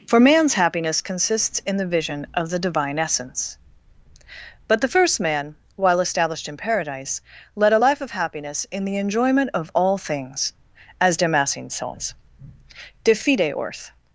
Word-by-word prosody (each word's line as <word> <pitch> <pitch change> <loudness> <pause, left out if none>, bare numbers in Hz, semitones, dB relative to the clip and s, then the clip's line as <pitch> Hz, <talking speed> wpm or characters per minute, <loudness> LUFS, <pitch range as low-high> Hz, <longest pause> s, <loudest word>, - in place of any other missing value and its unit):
For 235 +2 +5
man's 295 +3 +7
happiness 165 -4 +1
consists 195 +4 0
in 195 0 -3
the 195 - -1
vision 155 -5 -2
of 170 -2 -2
the 180 - -2
Divine 155 -6 -2
Essence. 125 - -2 1.1
But 220 0 +3
the 270 - +1
first 365 +1 +4
man, 150 -1 -2 0.2
"while 180 -2 +3
established 165 -4 -1
in 150 - -10
paradise, 145 -10 -3 0.3
led 210 +1 +4
a 220 +3 +5
life 280 +3 +4
of 275 -4 -8
happiness 150 -5 -4
in 195 +1 -5
the 195 0 -3
enjoyment 250 +7 +1
of 165 -2 -4
all 190 +3 +3
things," 135 -6 -4 0.5
as 180 -2 +4
Damascene 140 - +1
says - - -6 0.9
(De 225 - +6
Fide 275 +5 +2
Orth. - - -8
180 Hz, 155 wpm, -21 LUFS, 150-220 Hz, 1.1 s, man's